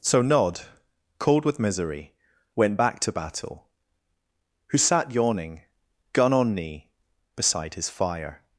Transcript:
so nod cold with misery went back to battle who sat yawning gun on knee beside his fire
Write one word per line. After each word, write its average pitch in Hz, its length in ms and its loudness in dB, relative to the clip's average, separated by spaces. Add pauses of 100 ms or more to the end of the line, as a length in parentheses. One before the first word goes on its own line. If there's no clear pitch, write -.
so 127 200 4
nod 123 380 2 (580)
cold 147 260 4
with 147 140 0
misery 87 560 -4 (400)
went 104 240 2
back 120 220 0
to - 120 -2
battle - 600 -10 (960)
who - 100 -2
sat 151 360 2
yawning 104 480 -2 (520)
gun 131 200 4
on 123 200 2
knee 80 380 -8 (460)
beside - 380 -2
his 85 140 -8
fire 82 540 -6 (160)